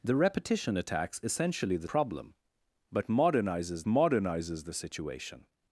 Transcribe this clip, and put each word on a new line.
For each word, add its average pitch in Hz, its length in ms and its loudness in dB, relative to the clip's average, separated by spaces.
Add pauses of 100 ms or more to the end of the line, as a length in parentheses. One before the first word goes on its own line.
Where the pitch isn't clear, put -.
The 120 120 2
Repetition 175 600 2
attacks 87 440 -2
essentially 117 560 0
the 82 100 -6
problem, 82 500 -2 (580)
but 104 160 0
modernizes 101 760 2
modernizes 92 800 2
the 82 80 -10
situation. 71 760 -10 (260)